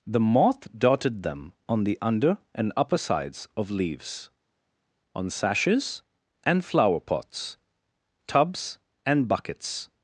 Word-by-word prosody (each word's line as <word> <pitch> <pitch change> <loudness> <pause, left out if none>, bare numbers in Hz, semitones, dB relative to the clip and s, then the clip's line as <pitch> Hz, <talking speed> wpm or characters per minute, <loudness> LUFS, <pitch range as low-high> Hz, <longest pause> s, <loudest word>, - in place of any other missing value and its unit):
The 115 +2 +1
moth 130 - +4
dotted 125 -2 +3
them 75 -1 -7 0.2
on 115 -2 +2
the 100 +1 0
under 115 - +2 0.2
and 110 -3 -2
upper - - +2
sides - - -4
of 105 -2 -3
leaves, 90 -8 -5 0.8
on 95 0 -4
sashes 190 - +1 0.4
and 180 +2 +4
flower - - +3
pots, - - -5 0.7
tubs 155 +6 +1 0.3
and 140 -2 +4
buckets. - - -4
115 Hz, 120 wpm, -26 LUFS, 100-145 Hz, 0.8 s, moth